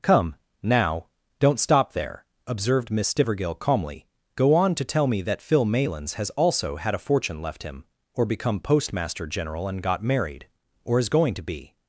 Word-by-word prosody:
"Come, 80 -3 +4 0.3
now, 105 -8 +2 0.3
don't 140 -2 +4
stop - - +4
there," - - -6 0.2
observed 125 +1 0
Miss 110 -1 0
Stivergill 100 - 0
calmly, - - -1 0.3
"go 135 +3 +5
on 180 +1 +4
to 135 - -1
tell 145 +1 +1
me 105 -6 0
that - - -3
Phil 150 -7 +3
Maylands 105 - -1
has - - -4
also 70 - +1
had 110 -2 -3
a 95 - -2
fortune 85 - -1
left 80 -1 -8
him, 70 +3 -11 0.3
or 120 -2 +1
become 110 -2 -2
Postmaster 90 - -1
General 80 +4 -5
and 95 -1 -6
got 95 +2 -1
married, 110 - -2 0.4
or 120 +1 +2
is 120 - 0
going 155 -7 +3
to - - -9
be." - - -10
110 Hz, 180 wpm, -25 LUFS, 85-130 Hz, 0.4 s, go